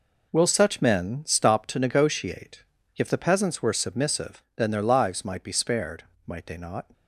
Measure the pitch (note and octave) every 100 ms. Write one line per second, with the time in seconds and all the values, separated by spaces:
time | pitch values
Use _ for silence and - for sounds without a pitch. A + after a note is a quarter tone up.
0 | _ _ _ D#3 E3+ - G3+ - A#2+ F#2+
1 | F2+ C3 D#3 - A2+ G#2+ - C3+ B2+ C#3+
2 | D3+ - F#2 - - - _ _ _ -
3 | A#2+ C3+ E3 F#3+ G3 - A#2 - - G2+
4 | C#3+ - - - _ - A2 G#2+ G#2+ C3
5 | G#2 F2+ G2 F#2 G#2 - - A#2 D#2 E2
6 | - _ - E2+ - E2 F2 G2+ - _